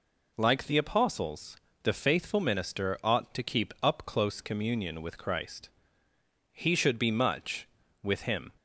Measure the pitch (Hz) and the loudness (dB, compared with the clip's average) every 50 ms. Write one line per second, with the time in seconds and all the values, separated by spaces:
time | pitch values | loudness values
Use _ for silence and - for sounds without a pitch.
0 | _ _ _ _ _ _ _ - 110 117 131 135 - - 147 147 147 - - 208 | _ _ _ _ _ _ _ 2 4 4 4 2 0 0 2 2 2 4 2 2
1 | 254 220 - - 92 78 76 76 - - - - _ _ _ _ - 110 101 - | 2 2 2 -2 -4 -4 -4 -8 -12 -18 -18 -20 _ _ _ _ -2 -2 -2 2
2 | - 139 156 175 - - - 208 185 131 101 95 87 - - - 98 95 95 - | 2 4 4 4 0 0 -2 0 2 2 0 0 -2 -4 -4 -4 -2 -2 -2 -2
3 | - 107 117 120 - _ _ - 123 - - 123 104 - - _ - 139 - - | 2 2 2 2 0 _ _ -8 -8 -2 -2 -2 -2 -2 -4 _ 0 0 0 0
4 | - - - 117 107 104 - - - - 113 104 107 113 120 113 98 85 80 80 | -12 -2 0 2 2 2 0 -6 -8 -6 -4 -2 -2 -2 -2 -2 -2 -4 -6 -6
5 | 80 82 - - - - 90 80 69 - - - - - _ _ _ _ _ _ | -8 -8 -10 -6 -4 -2 -2 -2 -4 -8 -14 -18 -18 -20 _ _ _ _ _ _
6 | _ _ _ _ _ _ _ _ _ _ _ - - 160 180 - - 147 120 113 | _ _ _ _ _ _ _ _ _ _ _ -4 0 0 2 4 2 2 2 2
7 | 120 117 107 113 127 110 78 67 - - - - - _ _ _ _ _ _ _ | 0 2 2 2 2 2 0 -2 -6 -10 -10 -10 -12 _ _ _ _ _ _ _
8 | - 101 98 - - - 107 82 64 - - _ | -2 -2 -2 0 0 -2 -2 -2 -4 -10 -18 _